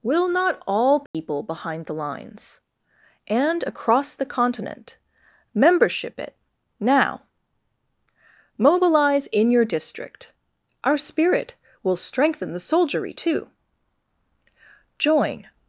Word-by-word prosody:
Will 325 +10 +1
not 365 0 0
all 245 +9 +3
people 160 - -7
behind 165 0 -8
the - - -8
lines, 155 +9 -7 0.7
and 290 +10 0
across 260 +5 0
the 270 - -4
continent, 245 -2 -4 0.6
membership 325 +11 +3
it, - - -10 0.4
now? 265 +6 +2 1.4
Mobilize 290 0 +4
in 220 +2 +2
your 240 -1 +5
district! 225 - -6 0.5
Our 295 - +3
spirit 325 +11 +1 0.3
will 185 -1 0
strengthen 300 - 0
the 175 - -7
soldiery, 320 - +1
too! 330 -2 -3 1.5
Join 305 0 +1
270 Hz, 100 wpm, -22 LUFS, 210-315 Hz, 1.5 s, your